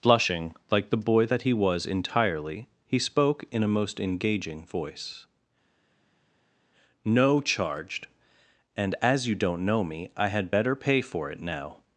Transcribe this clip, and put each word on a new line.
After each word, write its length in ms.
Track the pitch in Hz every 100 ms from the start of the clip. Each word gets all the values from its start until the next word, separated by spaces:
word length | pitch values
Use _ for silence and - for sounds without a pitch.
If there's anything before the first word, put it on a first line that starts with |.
Blushing 540 | 120 117 - 87 82 - _
like 180 | 104 101
the 80 | 113
boy 280 | 110 113 113
that 160 | 123
he 100 | 131
was 320 | 117 98 87
entirely, 800 | - 95 92 117 110 80 76 80 120 _ _
he 100 | 131
spoke 480 | - - 143 147 -
in 100 | 117
a 60 | 107
most 320 | 104 104 -
engaging 680 | 98 90 107 104 85 78
voice: 600 | 80 90 73 - - - - _ _ _ _ _ _ _ _ _ _ _ _ _ _ _ _ _
"No, 360 | 107 117 135 147
charged; 680 | 139 - 85 73 85 - - _ _ _ _ _ _
and 200 | - 98 -
as 260 | 120 135 123
you 80 |
don't 300 | 101 95 87
know 180 | 95 110
me, 280 | 87 80 87 -
I 100 | 101
had 240 | 104 90
better 260 | 101 117
pay 260 | 135 143 135
for 300 | - 85 71
it 80 | -
now." 440 | 85 76 69 - _